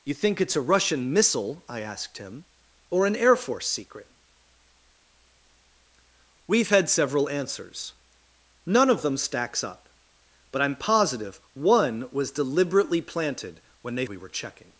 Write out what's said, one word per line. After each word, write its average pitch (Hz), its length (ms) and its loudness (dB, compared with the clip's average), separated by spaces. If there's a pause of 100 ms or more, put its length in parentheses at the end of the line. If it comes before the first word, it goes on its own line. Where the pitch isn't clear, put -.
"You 143 100 -6
think 202 280 0
it's - 140 0
a 151 60 2
Russian 139 520 2
missile?" 151 560 0
I 120 120 -8
asked 107 360 -10
him. 107 280 -16 (440)
"Or 185 160 2
an 208 100 0
Air 240 200 6
Force - 320 -6
secret?" - 420 -10 (2500)
"We've 220 220 2
had 196 200 4
several 143 380 2
answers. 131 680 -8 (720)
None 247 240 4
of 214 120 4
them 135 160 0
stacks - 460 -4
up. - 260 -14 (600)
But 135 100 -2
I'm 139 140 0
positive 139 640 0 (140)
one 135 580 2
was 139 200 -2
deliberately 170 680 2
planted 131 600 -6 (200)
when 120 140 -8
they 127 100 -2
we 101 120 -12
were 92 100 -16
checking." - 520 -12